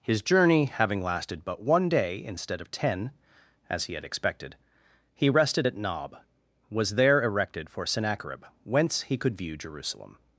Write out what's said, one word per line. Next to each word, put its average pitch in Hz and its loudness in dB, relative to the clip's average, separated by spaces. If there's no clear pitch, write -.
His 110 0
journey 170 6
having 104 0
lasted 87 -4
but 90 -6
one 165 2
day 101 0
instead 90 -8
of 85 -12
ten, 110 -2
as - -4
he 87 -10
had 76 -10
expected, 73 -6
he 143 2
rested 143 2
at 131 0
Nob. 87 -6
was 107 0
there 131 6
erected 101 -2
for 87 -6
Sennacherib, 104 -4
whence 151 0
he 135 -2
could 120 -2
view 82 -6
Jerusalem. 67 -12